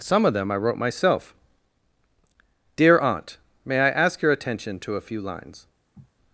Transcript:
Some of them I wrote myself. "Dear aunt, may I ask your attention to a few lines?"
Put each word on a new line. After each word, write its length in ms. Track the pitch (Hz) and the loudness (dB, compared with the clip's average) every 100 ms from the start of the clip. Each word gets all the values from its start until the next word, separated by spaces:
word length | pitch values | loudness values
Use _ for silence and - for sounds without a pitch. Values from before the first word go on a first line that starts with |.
Some 240 | - 196 | 0 2
of 80 | 208 | 2
them 160 | 101 98 | 0 -2
I 60 | |
wrote 240 | 98 113 101 | -2 -2 -2
myself. 560 | 120 - 185 139 - _ _ _ _ _ _ _ _ _ _ _ _ _ _ | -4 0 0 0 -4 _ _ _ _ _ _ _ _ _ _ _ _ _ _
"Dear 240 | - 160 170 | 2 6 6
aunt, 380 | 135 87 - - _ _ - | 2 -2 -8 -20 _ _ -4
may 140 | 131 | 2
I 100 | 135 | 2
ask 320 | 147 175 - | 2 0 2
your 100 | 156 | 0
attention 480 | 139 131 110 110 92 | 0 -2 -8 -8 -10
to 140 | - | -6
a 60 | 101 | -8
few 180 | - 110 | -6 -10
lines?" 460 | 98 85 67 - _ _ _ - - _ _ | -8 -10 -14 -20 _ _ _ -20 -20 _ _